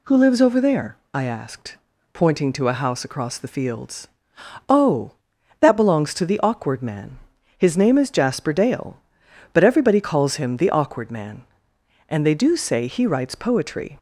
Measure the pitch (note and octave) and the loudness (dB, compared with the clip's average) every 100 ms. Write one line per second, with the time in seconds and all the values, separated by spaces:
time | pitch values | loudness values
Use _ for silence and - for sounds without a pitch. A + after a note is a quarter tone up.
0 | - C4+ C4 B3 B3+ B3 C#4 A#3+ - - | 2 4 4 4 2 2 0 -2 -6 -14
1 | _ C#3 B2+ A2+ A2 - - - _ _ | _ -6 -6 -6 -12 -18 -20 -20 _ _
2 | _ - E3 D3 C#3+ C3 B2+ B2 C3+ B2 | _ 0 0 2 -4 -2 -2 -2 -4 -4
3 | - D3 A#2+ - C3 - B2+ A2+ B2+ - | -10 -8 -8 -8 -10 -6 -6 -6 -12 -16
4 | - _ _ - - - - C#4+ C#4 C3+ | -20 _ _ -20 -20 -20 0 2 4 0
5 | G#2 _ _ _ _ _ G#3 G#3+ G#3+ D#3 | -6 _ _ _ _ _ 4 4 2 2
6 | D3 - E3+ G#3 G#3 A#3 D3 B2+ B2 G2+ | 0 -2 -2 0 0 -2 -4 -4 -6 -10
7 | G#2 C3 - _ _ _ F3+ E3 G#3 C4+ | -14 -20 -20 _ _ _ 0 4 4 4
8 | C4+ - C3+ - - D3+ A#3 - - - | 2 0 0 -2 -4 0 0 -2 -8 -18
9 | _ _ _ - - E3+ G3 C#4+ B3 G#3 | _ _ _ -20 -2 4 6 4 2 2
10 | - D3+ C#3 - B2+ B2 F#3+ D#3 C#3+ - | 0 0 0 -2 -4 0 0 0 -2 -8
11 | A2+ A#2 G#2 G#2+ _ _ _ _ _ _ | -12 -12 -12 -16 _ _ _ _ _ _
12 | _ D#3 D3+ D3+ C#4 E4+ - A#2+ B2 - | _ 0 0 2 2 0 -2 -2 -2 -2
13 | B3 C3+ C3 - A3+ A#3 C#3+ - - C#3 | -2 -2 -4 -6 -2 -2 -2 -8 -12 -14